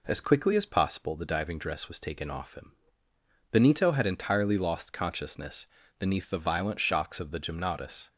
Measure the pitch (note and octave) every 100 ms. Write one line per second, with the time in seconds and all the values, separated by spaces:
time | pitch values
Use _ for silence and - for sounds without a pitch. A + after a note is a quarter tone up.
0 | - F2 - C#3 G3 G#2 - - D2+ -
1 | - D#2 E2 D#2+ D#2 D#2+ - D2+ - -
2 | - D#2 D2 C2+ B1+ - - _ _ _
3 | _ _ _ _ _ A2+ B2+ D3+ F3+ C#3
4 | G#2 F2+ - G2+ G#2 G2+ F2+ E2 - -
5 | F2 - D2 - D2 - - _ _ _
6 | F#2+ F#2+ - F#2 D#2+ E2+ G2 - - D#2
7 | D2+ - D#2+ D#2 D#2 E2 F2+ D2+ C2+ -
8 | -